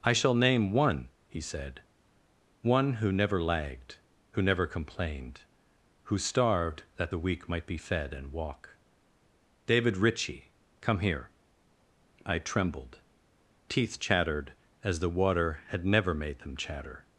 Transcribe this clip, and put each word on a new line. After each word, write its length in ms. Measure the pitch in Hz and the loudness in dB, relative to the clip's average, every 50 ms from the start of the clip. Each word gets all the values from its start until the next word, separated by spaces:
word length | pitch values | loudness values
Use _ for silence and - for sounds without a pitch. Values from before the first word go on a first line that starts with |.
| - | 2
"I 100 | 117 120 | 2 2
shall 200 | - - 135 120 | 4 4 4 6
name 380 | 120 123 127 131 120 107 95 | 6 6 6 6 4 2 2
one," 380 | 101 127 151 135 82 67 62 - _ _ _ | 4 4 4 2 2 -2 -6 -10 _ _ _
he 140 | _ - 80 | _ -10 -8
said, 420 | 76 - - 76 69 67 65 - - _ _ _ _ _ _ _ _ _ _ _ _ _ _ _ | -8 -6 -8 -8 -8 -8 -12 -14 -20 _ _ _ _ _ _ _ _ _ _ _ _ _ _ _
"one 320 | - 117 123 131 135 139 127 | 2 2 4 4 4 2 0
who 180 | 107 110 98 | 2 2 2
never 300 | 95 95 104 98 98 90 | 4 4 2 2 2 0
lagged, 580 | 82 82 85 80 76 71 65 - - - - - _ _ _ _ _ _ | 2 2 0 0 -2 -4 -10 -12 -16 -20 -20 -20 _ _ _ _ _ _
who 100 | - 107 | -2 2
never 240 | 95 95 95 87 90 | 2 4 4 2 0
complained, 760 | - - 90 78 - - - 90 80 73 67 65 62 - - - _ _ _ _ _ _ _ _ _ _ _ _ | -2 -2 -6 -6 -6 -6 -4 -4 -4 -4 -8 -10 -12 -14 -16 -20 _ _ _ _ _ _ _ _ _ _ _ _
who 140 | - 107 | -4 -2
starved 680 | 95 - - - 127 123 117 104 87 85 82 78 - - _ _ | -2 -2 0 2 2 4 4 4 2 0 -2 -4 -8 -16 _ _
that 140 | - 87 - | -4 -4 -4
the 100 | - 85 | -2 -2
weak 300 | 80 92 90 - - - | -2 -2 -2 -2 -4 -6
might 180 | 87 85 - | -6 -6 -6
be 100 | - 90 | -8 -10
fed 400 | 78 - - 98 82 73 71 | -10 -4 -2 -2 -2 -2 -6
and 200 | 73 67 67 71 | -8 -10 -12 -10
walk. 440 | 73 82 78 76 73 - - - - _ _ _ _ _ _ _ _ _ _ _ _ _ _ _ _ _ _ | -8 -8 -8 -8 -10 -12 -18 -20 -20 _ _ _ _ _ _ _ _ _ _ _ _ _ _ _ _ _ _
David 300 | - 117 120 117 117 98 | 2 4 4 4 4 2
Ritchie, 540 | 92 104 117 110 - - - 69 - - _ _ _ _ _ _ _ | 4 4 4 4 2 -8 -8 -8 -14 -18 _ _ _ _ _ _ _
come 180 | - - 110 92 | 0 0 2 2
here." 320 | 101 98 80 67 60 - _ _ _ _ _ _ _ _ _ _ _ _ _ _ _ _ _ _ - | 2 0 0 -2 -6 -14 _ _ _ _ _ _ _ _ _ _ _ _ _ _ _ _ _ _ -6
I 140 | - 87 - | -4 -4 -2
trembled, 600 | - - - 104 95 85 76 - - - - - _ _ _ _ _ _ _ _ _ _ _ _ _ _ | -2 -2 0 0 0 0 -2 -6 -12 -14 -20 -20 _ _ _ _ _ _ _ _ _ _ _ _ _ _
teeth 320 | - 135 120 107 - - | 0 0 0 0 -4 -10
chattered 540 | - - 98 90 85 85 76 76 71 - - _ _ _ _ _ | 0 2 2 2 2 0 -2 -4 -6 -8 -16 _ _ _ _ _
as 160 | - 98 87 80 | -4 -4 -2 0
the 100 | 87 85 | -2 -2
water 520 | 85 90 95 95 90 85 85 82 80 - - - | 2 2 2 2 4 2 0 0 -2 -8 -10 -8
had 160 | - 92 85 | -8 -4 0
never 260 | 98 101 110 98 92 | 2 2 2 2 2
made 280 | 80 76 76 76 71 - | -2 -2 -4 -6 -8 -10
them 160 | - - 65 | -12 -12 -10
chatter. 500 | 67 - - 78 71 71 - - - - _ _ | -10 -8 -8 -8 -10 -10 -12 -16 -18 -20 _ _